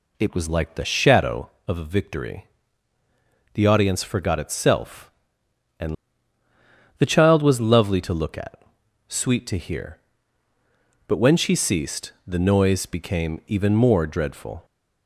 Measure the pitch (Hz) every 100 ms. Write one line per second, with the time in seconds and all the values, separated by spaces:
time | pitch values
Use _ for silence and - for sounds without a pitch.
0 | _ _ 107 90 78 82 78 - - -
1 | 147 117 67 57 - _ - 85 78 98
2 | - 73 58 50 _ _ _ _ _ _
3 | _ _ _ _ _ - 104 107 98 92
4 | - 101 82 78 73 - 151 90 - -
5 | - _ _ _ _ _ _ _ 80 80
6 | _ _ _ _ _ _ _ _ _ _
7 | 147 - 160 160 147 123 113 117 101 95
8 | - 82 78 - - _ _ _ _ _
9 | _ - 131 123 - 92 - 76 50 -
10 | _ _ _ _ _ _ _ _ _ _
11 | - 92 120 165 - 180 - 87 67 -
12 | - _ - 90 92 101 95 92 - 87
13 | - 87 80 80 - 101 101 107 123 98
14 | 78 85 73 - 55 53 _ _ _ _